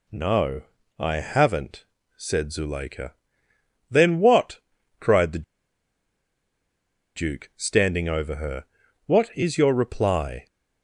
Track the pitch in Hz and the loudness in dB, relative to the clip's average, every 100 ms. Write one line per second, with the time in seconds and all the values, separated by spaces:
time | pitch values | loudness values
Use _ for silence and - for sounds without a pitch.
0 | _ - 82 110 73 67 - _ _ - | _ -8 -2 0 -2 -6 -14 _ _ -8
1 | 78 78 71 135 147 80 64 - _ _ | -4 -4 -2 0 2 0 -8 -18 _ _
2 | _ _ - 80 76 78 76 71 69 - | _ _ -6 -4 -4 -8 -8 -8 -10 -12
3 | 65 _ _ _ _ _ _ _ _ 131 | -14 _ _ _ _ _ _ _ _ 4
4 | 170 165 214 240 - - _ _ _ _ | 4 4 4 4 2 -16 _ _ _ _
5 | - 101 85 80 - _ _ _ _ _ | 2 4 4 -2 -12 _ _ _ _ _
6 | _ _ _ _ _ _ _ _ _ _ | _ _ _ _ _ _ _ _ _ _
7 | _ - 82 69 - _ - 107 95 87 | _ -8 -6 -6 -14 _ 0 2 2 0
8 | 82 80 76 71 76 67 - _ _ _ | -2 -2 -4 -6 -6 -8 -12 _ _ _
9 | - 185 226 - 170 156 143 127 120 - | 0 2 2 -4 -4 2 2 2 -2 0
10 | 101 87 71 62 _ _ _ _ | 0 0 -2 -10 _ _ _ _